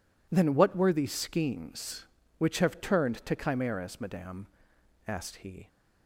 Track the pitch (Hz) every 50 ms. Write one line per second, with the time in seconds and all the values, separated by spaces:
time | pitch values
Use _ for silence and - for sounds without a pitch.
0 | _ _ _ _ _ _ 170 175 175 151 139 135 185 196 - 175 185 190 170 156
1 | 143 120 - - - - - 170 160 139 110 87 80 - - - - - - -
2 | - _ _ _ _ _ _ _ 160 160 - - 185 160 - - - - 208 175
3 | 147 123 113 - - - 160 - - 160 135 127 127 123 110 92 90 90 - -
4 | 113 95 - 90 87 92 92 92 98 - _ _ - _ _ _ _ _ _ _
5 | _ - 107 90 - - - - - 95 92 85 92 _ _ _ _ _ _ _
6 | _